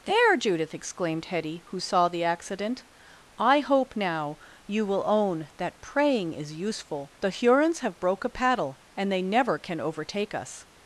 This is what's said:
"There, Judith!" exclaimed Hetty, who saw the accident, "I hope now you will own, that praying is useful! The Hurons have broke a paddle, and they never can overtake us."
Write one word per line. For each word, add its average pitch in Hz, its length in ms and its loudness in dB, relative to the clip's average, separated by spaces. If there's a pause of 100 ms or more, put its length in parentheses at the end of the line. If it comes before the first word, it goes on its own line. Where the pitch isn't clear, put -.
"There, 440 300 6
Judith!" 175 380 0
exclaimed 165 520 -4
Hetty, 160 420 -4
who 185 120 -8
saw 175 300 2
the 170 140 -2
accident, 196 640 -4 (520)
"I 262 220 4
hope 269 360 2
now 160 440 -4 (260)
you 208 180 -2
will 196 220 0
own, 190 520 2
that - 240 -6
praying 254 520 0
is 151 220 -8
useful! 160 640 -6
The 202 100 0
Hurons 277 520 4
have 208 180 -4
broke 185 240 0
a 165 60 -2
paddle, 220 500 0 (180)
and 196 140 0
they 185 100 0
never 196 380 2
can 165 200 -8
overtake 156 540 -6
us." - 320 -10 (200)